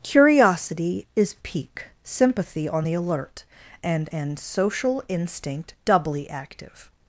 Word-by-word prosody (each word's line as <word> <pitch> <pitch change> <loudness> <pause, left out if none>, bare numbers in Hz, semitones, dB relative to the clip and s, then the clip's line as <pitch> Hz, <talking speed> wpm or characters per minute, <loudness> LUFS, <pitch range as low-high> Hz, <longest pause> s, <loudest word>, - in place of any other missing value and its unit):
Curiosity 195 - +5
is 210 -3 +2
pique, - - -9
sympathy 190 -11 0
on 160 +1 -2
the 160 +1 -1
alert 175 -5 -4 0.4
and 160 -2 -2
an 145 -2 -5
social 255 - -1
instinct 170 -4 -5
doubly 155 -8 +2
active. 135 - -14
175 Hz, 110 wpm, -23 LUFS, 155-205 Hz, 0.4 s, Curiosity